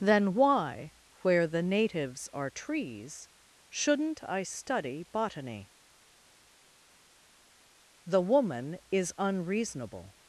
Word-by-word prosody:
Then 200 -1 +6
why, 260 - +3 0.3
where 175 -3 +5
the 165 +1 -1
natives 175 -8 0
are 140 -1 -4
trees, 160 - -7 0.4
shouldn't 300 +1 +1
I 185 +1 -3
study 175 - -4
botany? 140 - -5 2.3
The 185 +2 +4
woman 180 - +2
is 185 -3 +1
unreasonable. 180 - -3
185 Hz, 90 wpm, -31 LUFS, 145-220 Hz, 2.3 s, Then